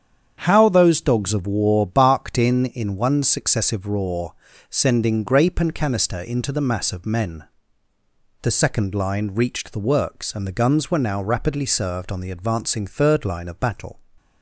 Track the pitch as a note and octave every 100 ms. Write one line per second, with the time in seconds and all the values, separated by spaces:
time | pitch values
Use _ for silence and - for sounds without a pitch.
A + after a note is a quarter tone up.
0 | _ _ _ _ E3+ G#3 A3 F3+ F3 D#3
1 | - A#2 F#2 G#2 F#2 G2+ G#2 G#2+ G2 C3
2 | C3 C3 - - A#2+ B2+ B2+ B2 G#2 G2
3 | B2 C#3+ C#3+ - - A#2 - G#2+ G2+ G#2
4 | F#2+ F2 E2+ - _ - _ - C3+ A#2+
5 | A2+ A2 G#2 C3+ F3 - E3+ - D3+ A#2
6 | - F2+ F2+ A#2+ A#2+ C#3+ C3+ A2 - F2+
7 | A2 A2+ G2 D#2+ - _ _ _ _ _
8 | _ _ _ _ A#2+ - C#3+ - G2 G2+
9 | F#2+ G2+ G#2+ G2 B2 - - G#2+ G#2 C#3+
10 | F2+ - - A2 G2 F#2 A#2+ D3+ - E3+
11 | A#2 G2+ G2 A#2 D3+ C#3+ C3+ - F#2 F2+
12 | F2+ F#2+ F#2 F2+ A2 A2+ - A2+ G2 -
13 | D3 D3+ G2+ E2+ F2 E2+ A#2+ - - -
14 | - - _ _